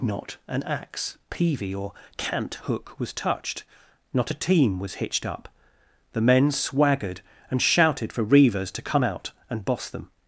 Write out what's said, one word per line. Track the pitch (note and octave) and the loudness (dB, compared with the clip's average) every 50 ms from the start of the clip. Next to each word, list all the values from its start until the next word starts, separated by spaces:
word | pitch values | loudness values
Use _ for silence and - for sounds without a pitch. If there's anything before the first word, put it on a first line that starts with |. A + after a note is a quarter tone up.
| B2+ | -2
Not | A2 G2+ - - - - - _ | -2 -2 -4 -8 -12 -18 -18 _
an | - - B2+ - | -6 -6 -6 -4
axe, | - D3+ - - _ - - - - - _ _ _ | -4 -6 -8 -8 _ -10 -10 -10 -10 -10 _ _ _
peavey | - - F3 E3+ D3 - G2+ F#2 F#2+ | -4 -2 0 0 0 -2 -4 -6 -6
or | G2 G2 G2 - - - - _ | -6 -6 -8 -10 -14 -20 -18 _
cant | - - - - D3 A2 - - - - | -8 -6 -4 -4 -4 -4 -6 -8 -10 -4
hook | - A#2 A2 - - - - | -4 -4 -4 -4 -14 -8 -8
was | B2+ - - | -8 -6 -6
touched; | - - F#3+ C#3 - - - - - - _ - - - _ _ _ _ _ - | -6 -2 -2 -2 -2 -4 -10 -10 -10 -14 _ -20 -20 -20 _ _ _ _ _ -2
not | B2+ B2 - | -2 0 0
a | D#3+ | -4
team | - - - F#3+ E3+ C#3 G#2+ F#2+ F2+ | -6 0 2 4 4 4 4 2 -2
was | G2 F#2 - | -4 -8 -6
hitched | - A2+ - - - - | -6 -6 -4 -4 -6 -4
up. | G2+ E2+ - - - _ _ _ _ _ _ _ _ _ _ _ _ - | -6 -8 -8 -12 -20 _ _ _ _ _ _ _ _ _ _ _ _ -2
The | A#2 | 2
men | A2+ B2 B2+ C3 C#3 D3 | 4 6 6 6 6 4
swaggered | C#3 - - - - C3+ D3 C#3+ C#3 C3 - F#2 F#2 - _ _ - - _ _ | 2 -2 -6 -2 2 2 4 4 2 0 -2 -8 -8 -10 _ _ -20 -20 _ _
and | C3 B2+ | -2 0
shouted | - - - F3 E3 D#3+ C#3+ - A#2 G2 - | 0 2 4 4 4 4 2 -2 -6 -6 -2
for | B2 A2 | -4 2
Reivers | G#2 C3+ C#3+ C#3+ B2 G2 G2 F#2+ F#2 | 6 8 8 8 8 4 0 -4 -4
to | - - | -8 -10
come | - - - C#3+ C3 | -8 -2 0 2 2
out | G#2+ F#2 - - - _ _ _ _ | 2 -2 -4 -10 -12 _ _ _ _
and | A#2+ A2 G2 | -6 -4 -2
boss | - G#2 - - - | -2 -2 -2 -4 -10
them. | - F#2 F2 - _ _ _ | -10 -10 -12 -12 _ _ _